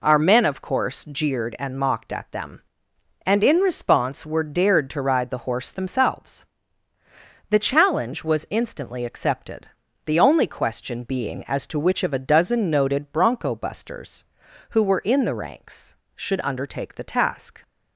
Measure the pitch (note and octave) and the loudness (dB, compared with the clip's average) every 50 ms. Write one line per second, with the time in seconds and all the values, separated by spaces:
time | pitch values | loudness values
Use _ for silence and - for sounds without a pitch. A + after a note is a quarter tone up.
0 | - D3+ D3+ D3+ D#3 F3 G#3 A#3+ G#3+ D3+ C3+ - - - C#3 B2 G#2 A2 - - | 4 4 4 4 4 4 4 4 4 2 -2 -4 -6 -4 -2 -2 -2 -2 -2 -4
1 | - D3 C#3+ - D#3 D3 C3+ B2 A2 A#2 - - C#3 C3+ C3 C3+ C#3 C3+ A#2+ - | -4 -4 -4 -2 -2 -2 -2 -2 -4 -4 -4 -6 -6 -6 -4 -2 0 0 0 -2
2 | - - G#2 F#2 - _ - G#2 E2 C#2+ D#2+ - _ _ _ _ _ _ _ _ | -4 -8 -8 -8 -8 _ -8 -8 -8 -8 -12 -20 _ _ _ _ _ _ _ _
3 | _ _ _ _ _ F#3+ G3+ G#3 G3 C4 D#4+ F4 G4 F#4+ - - - - E3 C3+ | _ _ _ _ _ 0 2 4 4 4 4 4 2 2 0 -2 2 4 4 4
4 | B2 C3 C#3 - - D#3 D#3 D#3+ D#3 D3+ C#3+ F3 F#3 G#3 G3 E3 C3+ C3+ - D3 | 4 -2 -4 -6 -6 -2 -2 -2 -2 -2 0 2 2 4 4 2 2 0 -6 -4
5 | C3+ C3+ C3 B2+ B2+ A#2 C3 B2 - - B2 B2 - - - - F#3+ F3+ - C4 | 0 0 0 0 0 -2 -6 -6 -4 -4 -4 -2 -4 -6 -6 -6 -6 -2 0 2
6 | C4 F3+ - - _ - - - - _ _ _ _ _ _ _ _ _ _ _ | 0 0 0 -6 _ -10 -10 -10 -12 _ _ _ _ _ _ _ _ _ _ _
7 | _ _ _ - - - - _ _ _ G#3+ G#3+ - - B3+ D4+ F4+ G4 C4 D3+ | _ _ _ -20 -20 -20 -20 _ _ _ 2 2 2 4 4 4 4 4 2 -2
8 | A#2+ A#2 C3 - - D#3 D#3 D#3 - _ - A3 A#3+ - - - C3 - B2 B2+ | -4 -4 -6 -6 -2 0 0 0 0 _ -2 -2 -2 -2 -4 -8 -8 -8 -6 -6
9 | B2 A#2 - - - D#3 C3 - _ - D#2 - - - _ _ _ _ _ _ | -6 -6 -4 -2 0 0 -2 -2 _ -14 -14 -14 -16 -20 _ _ _ _ _ _
10 | _ - D#3 D#3+ F3+ C4 D#4+ - G#3 - - - C#3 A#2 - - - - A#2+ A#2 | _ 0 4 6 6 6 6 4 2 0 0 -2 -2 -2 -2 -4 -6 -6 -6 -6
11 | B2 - C3+ B2+ A#2 E2 E2 F#2+ - - C#3 C#3+ - - - D3 D3+ F3+ F#3 - | -4 -4 -4 -2 -2 -4 -6 -8 -6 -4 -2 -2 -2 -2 -2 0 2 2 2 2
12 | - D#3 C#3+ C3 C3 - D3+ D#3+ F3 - A#3+ A#3+ G#3+ E3+ D#3 C#3+ C#3 C3+ C#3 C#3+ | 0 0 -2 -4 2 4 4 4 4 4 0 0 2 2 2 2 2 2 0 -2
13 | D3 _ - D#3 F3+ A3+ B3+ - - C3+ A#2 A2 - - - - - - C2+ - | -4 _ 0 2 2 2 2 0 -2 -4 -4 -4 -6 -6 -4 -6 -6 -6 -10 -10
14 | - - - - - _ _ _ _ - - - - _ - A3 G#3+ F#3+ G3 - | -8 -8 -8 -8 -10 _ _ _ _ -20 -20 -20 -20 _ 0 0 2 2 0 0
15 | - F#3+ B3+ C#4+ B3 E3 B2 G#2+ E2 C#2+ B1+ - _ - - - - - - _ | 2 0 0 2 2 0 -2 -4 -6 -8 -10 -16 _ -12 -8 -8 -8 -8 -10 _
16 | _ _ _ - - - A#2 - - C#3 C3+ B2 C3+ - - C3 G2+ - - - | _ _ _ -10 -4 -2 -2 -2 -2 -4 -4 -4 -6 -6 -6 -8 -8 -8 -8 -12
17 | - - - B3 G#3 - - - - - _ - _ _ _ _ _ _ _ | -12 -4 -2 0 0 0 -2 -6 -12 -12 _ -14 _ _ _ _ _ _ _